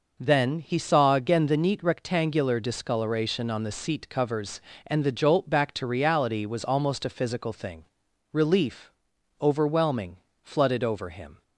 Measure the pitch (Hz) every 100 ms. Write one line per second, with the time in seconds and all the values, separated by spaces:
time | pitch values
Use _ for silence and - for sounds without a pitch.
0 | _ _ 127 143 123 160 147 170 - 156
1 | 139 135 127 170 147 151 175 208 170 160
2 | - 180 160 151 135 120 117 - - 113
3 | 110 113 110 - 117 110 110 - - 143
4 | - 135 120 113 98 - - - - 156
5 | 143 117 147 180 - 147 143 - 127 123
6 | 147 165 120 110 104 113 127 139 143 135
7 | 131 - 123 120 117 - 98 82 - _
8 | _ _ _ 151 156 190 131 - - _
9 | _ _ _ _ 147 143 151 160 160 123
10 | 90 92 _ _ - - 135 123 117 104
11 | 90 85 76 76 _